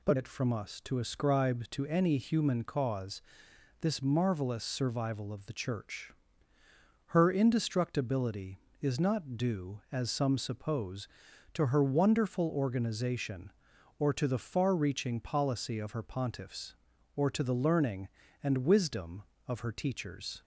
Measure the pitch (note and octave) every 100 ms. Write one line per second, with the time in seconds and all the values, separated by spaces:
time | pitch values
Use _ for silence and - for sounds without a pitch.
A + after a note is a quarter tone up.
0 | - C3 B2 - B2+ A2+ G2+ - - B2+
1 | A2+ - C#3+ C#3 C3 A#2+ A2+ - C#3 E3
2 | F3+ C#3 - D#3+ D3 A#2+ A2 D3 C3 G2+
3 | F#2+ - - - - - - _ D#3+ -
4 | C3+ D3+ F#3+ E3 C3 A#2 - - C3 A#2
5 | A2+ G#2+ G#2 G#2 - - - A2 - -
6 | - - _ _ _ _ _ _ _ _
7 | _ E3+ E3+ F#3+ A#3 A3+ - F3+ E3+ -
8 | A#2 C3 B2 G#2 F#2+ F#2+ _ _ C#3+ B2+
9 | F3+ A3 D3 A2+ B2 G#2 F2+ G#2+ _ C3
10 | A#2+ - C#3 C3 - A#2+ - D3 F#2+ G2
11 | - - - - - - C#3 D3 C#3 C3+
12 | G3 A3 G#3 - E3 D3 C3+ A#2+ A#2 G#2+
13 | B2 B2 - F#2 G2 _ _ _ - _
14 | D3 - C#3 B2+ - F3+ F#3+ F3+ D3 C3+
15 | C3 A#2 - D3 C#3 A#2+ - A2 G#2 A#2
16 | G#2+ C3 B2 - F#2+ - - - _ _
17 | _ - C#3+ - B2+ B2 C#3+ E3+ C3+ F#2+
18 | F#2+ _ - _ C#3 C3 B2+ G#3 E3+ G#2+
19 | E2 F#2 - _ - B2 A#2 - C#3+ -
20 | F#2 F2+ - -